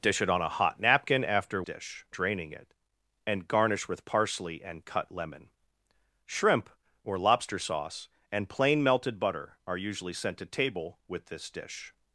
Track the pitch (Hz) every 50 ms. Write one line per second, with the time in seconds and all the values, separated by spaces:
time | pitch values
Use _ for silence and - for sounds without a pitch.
0 | - 104 98 - 107 92 90 90 85 80 - - 101 85 - - 104 117 131 143
1 | - - 143 131 120 78 104 101 - _ - 95 90 - 73 - - - - -
2 | - _ - - 92 98 107 92 82 76 76 - - _ _ _ _ _ _ _
3 | _ _ _ _ _ 110 104 95 87 - - 107 110 110 104 98 - - 90 -
4 | _ - - 107 107 107 - - 95 85 82 78 - 92 82 80 - - - -
5 | - _ 95 90 82 80 69 71 - _ _ _ _ _ _ _ _ _ _ _
6 | _ _ _ _ _ - - - - 214 170 117 - - _ _ _ _ _ _
7 | _ 113 95 92 92 104 117 120 - - 104 90 - - 80 76 73 82 - -
8 | - _ _ _ _ _ 101 104 101 - - - 135 139 151 151 143 135 127 123
9 | - 135 113 92 110 98 85 73 73 - - _ _ - 90 92 95 104 101 -
10 | 90 90 87 - - 101 87 - - - - - 131 135 98 90 80 87 - _
11 | _ - 90 85 _ - 85 73 - - - 85 78 - - - - - _ _
12 | _ _